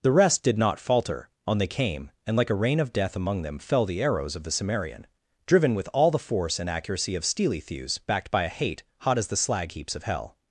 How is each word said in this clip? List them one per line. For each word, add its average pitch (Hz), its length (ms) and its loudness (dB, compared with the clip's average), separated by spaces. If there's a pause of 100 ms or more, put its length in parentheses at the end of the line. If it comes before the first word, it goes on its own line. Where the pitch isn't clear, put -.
The 135 80 6
rest 175 300 6
did 117 160 4
not 107 220 2
falter; 113 500 0 (160)
on 104 140 2
they 95 80 2
came, 80 420 -4 (160)
and 110 100 0
like 123 140 2
a 110 60 2
rain 123 240 2
of 139 120 0
death 98 240 0
among 95 280 -2
them 73 160 -6
fell 123 260 2
the 90 160 -4
arrows 82 340 -2
of 82 80 -10
the 80 80 -6
Cimmerian, 95 540 -4 (400)
driven 156 300 4
with 98 180 -2
all 147 160 4
the 156 80 2
force 92 420 -2
and 87 80 -4
accuracy 87 460 -4
of 85 100 -4
steely 131 360 -2
thews 65 400 -8
backed - 320 -4
by 92 140 2
a 82 40 -4
hate 101 320 -4 (200)
hot 127 180 2
as 104 80 -2
the 98 100 -2
slag 90 360 -2
heaps 73 220 -8
of - 80 -10
hell. 73 340 -6 (140)